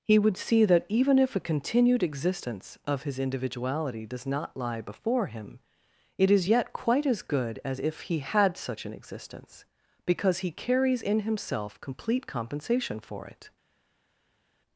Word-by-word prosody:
He 215 0 +7
would 210 -2 +3
see 225 -1 +4
that 175 -4 +5
even 265 +5 +5
if 265 -3 +3
a - - +2
continued 235 - +2
existence 145 - -3
of 145 -2 -2
his 140 -3 -5
individuality 130 -1 -3
does 125 +3 -9
not 140 +1 -4
lie 120 -3 -4
before 215 - -2
him, 110 -6 -12 0.6
it 190 0 +5
is 195 -2 +5
yet 230 +2 +3
quite 260 +6 +1
as 245 -7 +1
good 125 -6 -2
as 135 -1 -4
if 155 +3 -3
he 165 -3 -2
had 195 +5 +3
such - - -7
an - - -7
existence, - - -14 0.4
because 180 0 +2
he 185 -3 -3
carries 255 +5 +1
in 210 +2 +1
himself 205 - -4
complete 230 - -3
compensation 145 - -3
for - - -10
it. - - -17
175 Hz, 160 wpm, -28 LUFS, 130-220 Hz, 0.6 s, He